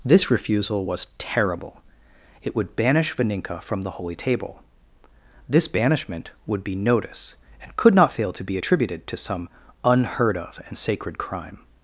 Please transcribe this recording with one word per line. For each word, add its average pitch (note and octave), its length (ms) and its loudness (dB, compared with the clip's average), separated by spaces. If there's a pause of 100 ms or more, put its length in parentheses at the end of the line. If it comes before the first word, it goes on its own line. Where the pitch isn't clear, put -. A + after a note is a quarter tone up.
This C#3 280 6
refusal G#2 540 0
was F2+ 240 -4 (100)
terrible: - 640 -2 (600)
it - 140 -6
would G2+ 200 -4
banish C#3+ 400 2
Vaninka G2 460 -2
from F#2+ 220 -4
the F#2+ 80 -4
Holy F2 240 -8
Table; - 480 -4 (840)
this D3+ 200 4
banishment G#2+ 640 0 (140)
would G2+ 180 -2
be G2 140 -6
notice, A2 600 0 (260)
and - 140 -14
could A3 180 8
not F3+ 180 6
fail G2+ 200 -2
to - 120 -10
be F#2+ 140 -2
attributed F#2 520 0
to - 100 -6
some F2+ 320 -6 (360)
unheard A#2+ 520 4
of - 300 -12
and - 100 -8
sacred G2 400 -2
crime. E2 420 -10 (240)